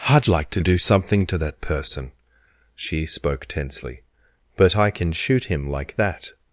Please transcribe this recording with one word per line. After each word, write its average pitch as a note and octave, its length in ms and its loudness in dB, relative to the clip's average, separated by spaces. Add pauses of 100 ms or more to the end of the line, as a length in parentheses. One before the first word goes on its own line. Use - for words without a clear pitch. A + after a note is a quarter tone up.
"I'd C#3 200 6
like E2 240 2
to F#2 100 -2
do F2+ 160 4
something G2 520 2
to F#2 120 -2
that D#2 220 -4
person," C2+ 520 -6 (640)
she D#2+ 300 -4
spoke - 420 -4
tensely, C2 540 -8 (560)
"but F#2 200 6
I G#2 140 4
can E2+ 220 -2
shoot B2+ 320 0
him C#2+ 240 -4
like C#2 280 -6
that. G2+ 340 -2 (220)